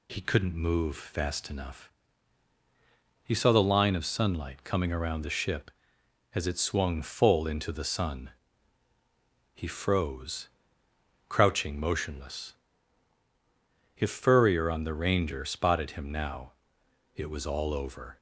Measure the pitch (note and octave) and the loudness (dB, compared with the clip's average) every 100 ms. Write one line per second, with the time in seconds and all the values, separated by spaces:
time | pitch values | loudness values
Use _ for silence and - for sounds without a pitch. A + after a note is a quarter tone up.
0 | _ - - A2 F#2+ E2 E2+ E2+ D#2+ C#2+ | _ -8 0 2 2 -2 0 0 -2 -6
1 | - - D2 - - C#2+ C2+ - - _ | -8 -4 -4 -4 -8 -10 -10 -14 -20 _
2 | _ _ _ _ _ _ _ _ _ _ | _ _ _ _ _ _ _ _ _ _
3 | _ _ - A2+ B2+ A2+ G2 G2+ G2+ F2+ | _ _ -4 2 6 6 6 4 4 2
4 | - - G#2+ E2+ C#2+ C#2 - F#2 F2 E2+ | -2 0 0 0 -6 -12 -4 -2 0 -2
5 | E2 D#2+ D2+ - - D#2 - _ _ _ | -2 -4 -4 -4 -4 -4 -8 _ _ _
6 | _ _ _ G#2 F2 E2+ - F#2+ F#2 D#2+ | _ _ _ -4 -2 -2 -2 2 2 0
7 | D#2 - A#2 E2 D#2+ D#2 - D#2 D2+ - | -6 4 6 6 2 -4 -6 -6 -6 -4
8 | E2+ C2 B1+ - _ _ _ _ _ _ | -4 -4 -12 -18 _ _ _ _ _ _
9 | _ _ _ _ _ - E2+ - - G2 | _ _ _ _ _ -12 -10 -4 2 2
10 | D#2 C2 C2 - - _ _ _ _ _ | 2 -6 -12 -12 -14 _ _ _ _ _
11 | _ _ _ - G2+ - D#2 D2 D#2 F2 | _ _ _ 4 4 4 -6 -4 -2 -2
12 | - C#2+ C#2 - - _ _ _ _ _ | -4 -10 -12 -14 -14 _ _ _ _ _
13 | _ _ _ _ _ _ _ _ _ _ | _ _ _ _ _ _ _ _ _ _
14 | G#2+ - - B2+ A2 F2 E2 D#2+ D#2+ D#2 | -4 2 6 8 6 4 0 -2 -4 -2
15 | F2 F#2 D#2+ C2+ C2+ - F2+ E2+ D2 - | 2 2 0 -4 -8 0 2 2 0 -8
16 | C#2+ D2+ D2+ C2 C2 _ _ _ _ _ | -6 -4 -4 -8 -14 _ _ _ _ _
17 | _ - D2+ D2+ D2 D2 D2+ D2 C2+ - | _ -10 -8 -6 -4 -2 -2 -2 -6 -10
18 | C2 - | -16 -16